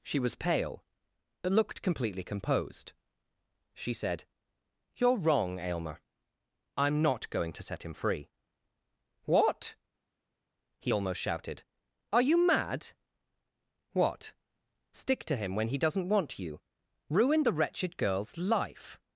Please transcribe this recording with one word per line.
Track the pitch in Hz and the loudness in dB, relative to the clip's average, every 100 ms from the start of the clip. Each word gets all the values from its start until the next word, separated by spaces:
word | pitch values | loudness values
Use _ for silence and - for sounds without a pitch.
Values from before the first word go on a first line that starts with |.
She | - 143 | -2 -2
was | 123 | 0
pale, | - 175 147 78 - _ _ _ _ _ _ | -2 0 0 -2 -6 _ _ _ _ _ _
but | 185 | 2
looked | 196 214 - | 2 2 -2
completely | - - 117 92 | -2 0 -2 -4
composed. | - 104 143 123 78 - - _ _ _ _ _ _ _ _ | -4 -4 0 0 -2 -8 -12 _ _ _ _ _ _ _ _
She | - - | -8 -4
said: | 120 98 87 - _ _ _ _ _ _ | -2 -2 -4 -8 _ _ _ _ _ _
'You're | - 240 247 | 0 2 4
wrong, | 160 139 92 90 | 4 2 2 -2
Aylmer. | 90 85 82 80 _ _ _ _ _ _ _ | -2 -2 -4 -8 _ _ _ _ _ _ _
I'm | - 143 151 | -2 0 4
not | 156 120 - | 2 0 -2
going | 101 82 | -2 -2
to | - | -4
set | - 90 | -6 -6
him | 85 | -6
free.' | 80 110 85 71 _ _ _ _ _ _ _ _ _ | -4 -2 -2 -6 _ _ _ _ _ _ _ _ _
'What?' | - 175 294 - - - _ _ _ _ _ _ _ _ _ _ | 2 4 4 0 -8 -10 _ _ _ _ _ _ _ _ _ _
he | 127 | -2
almost | 107 98 92 | 0 0 -2
shouted. | - 85 - 76 _ _ _ _ _ | -4 -4 -6 -10 _ _ _ _ _
'Are | 226 | 2
you | 247 339 | 4 4
mad? | 349 247 87 135 - _ _ _ _ _ _ _ _ _ _ | 4 2 0 -6 -8 _ _ _ _ _ _ _ _ _ _
What! | 185 131 - - _ _ _ _ _ _ | 0 0 0 -12 _ _ _ _ _ _
Stick | - - 262 | -4 0 0
to | - 127 | 0 -2
him | 98 | 0
when | 98 113 | 0 0
he | 131 | 2
doesn't | 156 170 180 | 0 0 2
want | 208 165 - | 0 0 -6
you! | 85 73 _ _ _ _ _ | -6 -8 _ _ _ _ _
Ruin | 170 254 311 | 2 4 4
the | 247 | 2
wretched | 156 143 - 175 - | 2 0 0 -6 0
girl's | 104 95 107 - | 0 0 -2 -4
life!' | 185 214 95 - - - _ | 0 0 -2 -8 -14 -16 _